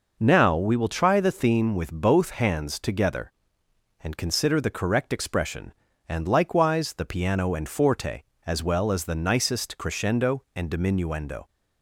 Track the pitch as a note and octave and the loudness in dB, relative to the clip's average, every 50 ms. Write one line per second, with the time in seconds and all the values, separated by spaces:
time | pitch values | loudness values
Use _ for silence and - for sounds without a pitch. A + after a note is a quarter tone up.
0 | _ _ _ _ A2 A#2+ E3+ F#3 B2+ F#2 D#2+ D#2+ F#2+ G#2+ A#2+ A#2+ A2+ G#2+ - - | _ _ _ _ 4 6 6 8 6 6 4 2 2 2 2 2 0 -2 0 0
1 | E3 F3+ G3 G3+ F#3 F#3+ - - - A#2+ A#2 A2+ A2+ A2+ G#2+ F2+ E2 - E2 D#2 | 2 2 2 4 2 0 0 2 2 2 4 4 2 2 0 -2 -4 -4 -6 0
2 | D#2+ G#2+ C#3+ F3 E3+ - - - B2 G#2 E2+ D#2 D2+ D2 - - - - G2 G2 | 4 6 6 6 4 0 -2 0 0 0 0 -2 -4 -6 -8 -6 -4 -4 0 2
3 | G2+ F2 C#2 B1 A#1 - _ _ _ _ _ _ _ _ _ _ _ _ _ _ | 0 0 0 -4 -10 -12 _ _ _ _ _ _ _ _ _ _ _ _ _ _
4 | - E2 D#2 - F2+ E2+ - - - D3+ D3+ D#3 B2 A2 - - F#2+ F2 G2+ B2+ | -10 -10 -8 -4 -4 -4 -2 0 0 2 0 0 0 -2 -4 -2 -2 0 0 0
5 | - _ B2+ - - - - F#2 D#2+ - - - G1+ - _ _ _ _ _ _ | 0 _ -6 -6 -6 -2 -2 -2 -2 -2 -6 -12 -14 -14 _ _ _ _ _ _
6 | _ - E2+ - - - A#2 D3 F3 - - E3+ D#3+ D#3+ D#3+ E3 D#3 - - - | _ -6 -6 -4 0 2 2 2 2 2 2 2 2 2 2 -2 -4 -6 -6 -8
7 | E2 - - F2 F2+ F#2 G2 F#2+ F#2 F2+ F2 D#2 D#2 - - - D3 C#3+ B2+ - | -8 -6 -4 -2 -2 0 0 0 0 -2 -2 -4 -6 -8 -2 2 2 2 2 0
8 | - D#2 A1 - _ _ _ _ _ - E2+ D#2 E2 F2 E2+ F2 G2+ A2 G2 F2+ | -4 -8 -8 -8 _ _ _ _ _ -4 -4 -2 -2 0 0 0 0 0 -2 -2
9 | - - E2 D#2+ E2 F2+ A2+ B2 - - B2+ A2+ - - - - - E2 - - | -2 -4 -4 -2 0 0 0 0 0 -2 -4 -4 -6 -10 -12 -8 -8 -6 -6 -2
10 | - G2+ A2+ A#2+ B2 B2+ C3+ C3+ _ _ _ - F2 D#2+ F2 E2 F2+ F#2+ G2 F#2 | -2 0 0 2 0 0 -2 -4 _ _ _ -8 -6 -4 -2 -2 0 0 0 0
11 | F2 D#2+ D#2 D#2 D2+ C#2 C#2 G#1 - _ _ _ _ _ _ _ | -2 -2 -4 -6 -6 -8 -10 -12 -12 _ _ _ _ _ _ _